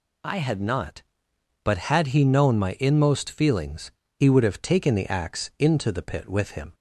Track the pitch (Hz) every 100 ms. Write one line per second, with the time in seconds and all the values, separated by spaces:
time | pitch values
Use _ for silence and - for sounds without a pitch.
0 | _ _ 151 190 131 101 101 131 82 -
1 | _ _ _ _ _ _ - 101 - 156
2 | 143 143 135 135 143 110 95 - 135 151
3 | 147 139 - - 151 104 73 76 - _
4 | _ _ 139 131 110 - - 185 156 104
5 | - 95 82 - - _ 151 156 117 87
6 | - - - 98 98 - 73 _